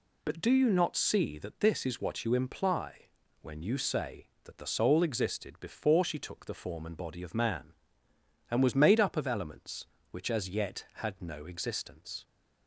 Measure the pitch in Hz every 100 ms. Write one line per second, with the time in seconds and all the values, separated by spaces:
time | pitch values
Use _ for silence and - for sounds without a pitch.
0 | _ _ - 160 226 262 262 185 175 -
1 | - 208 113 76 107 _ 214 - 135 117
2 | 95 - 113 123 127 - 190 151 73 -
3 | - _ _ _ - 78 87 131 - 110
4 | 73 69 - _ - - 73 - 117 156
5 | 170 113 113 - 67 80 - - 151 165
6 | 175 151 - - - - - 82 80 82
7 | 85 85 87 - 117 82 - _ _ _
8 | _ _ _ _ _ 123 131 127 151 214
9 | 202 - 131 113 82 73 - - - _
10 | _ 90 - 113 90 101 98 - - -
11 | 110 101 85 73 78 87 120 - - 73
12 | - - - _ _ _